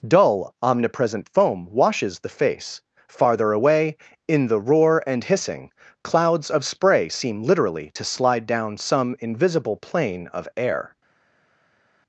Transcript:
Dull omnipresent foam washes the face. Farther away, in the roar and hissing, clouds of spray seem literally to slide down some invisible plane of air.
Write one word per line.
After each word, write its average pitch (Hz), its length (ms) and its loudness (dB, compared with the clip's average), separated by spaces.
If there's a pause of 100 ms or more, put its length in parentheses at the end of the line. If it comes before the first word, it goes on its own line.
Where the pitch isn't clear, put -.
Dull 123 560 4
omnipresent 117 640 -2
foam 110 400 0
washes 117 520 0
the - 140 -12
face. - 460 -4 (260)
Farther 113 440 2
away, 151 460 2 (300)
in 143 200 2
the 110 120 2
roar 160 460 4
and 127 180 -2
hissing, 85 480 -2 (300)
clouds 170 480 0
of 143 160 -2
spray 147 420 2
seem 107 360 -8
literally 101 520 0
to 113 100 -10
slide 123 420 0
down 113 300 -4
some 127 420 -2
invisible 120 560 -2
plane 90 540 -6
of 87 260 -10
air. 107 400 -4 (1120)